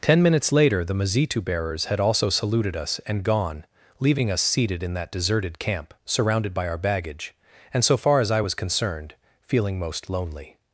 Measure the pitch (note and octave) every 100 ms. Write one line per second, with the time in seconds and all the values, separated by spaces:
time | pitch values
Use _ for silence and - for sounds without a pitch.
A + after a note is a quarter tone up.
0 | - E3 F3 D#3+ - D3 D3 G2 F2 G2
1 | G2 A2 D3+ A2+ F2+ E2+ E2 D#2+ - G#2
2 | G2+ A2 G#2 - G#2 A2+ G2+ E2 D#2+ -
3 | - G#2 G2 G#2+ F2 D#2 - _ _ _
4 | C#3 C#3+ A2+ F2+ - - A2+ F2 F2+ F2
5 | E2+ F#2 F2 A2 F#2 - - F#2 D#2 -
6 | - - A2 A2 G#2 F2+ F2+ E2+ G2 G2
7 | D#2+ D2 - _ _ - - B2+ - C3
8 | D3 C#3+ A2 A2 G2 - F#2 - G#2 D#2+
9 | D#2 - _ _ _ B2+ G2+ F#2+ E2 D#2+
10 | - F#2 F2 D2 C#2+ _ _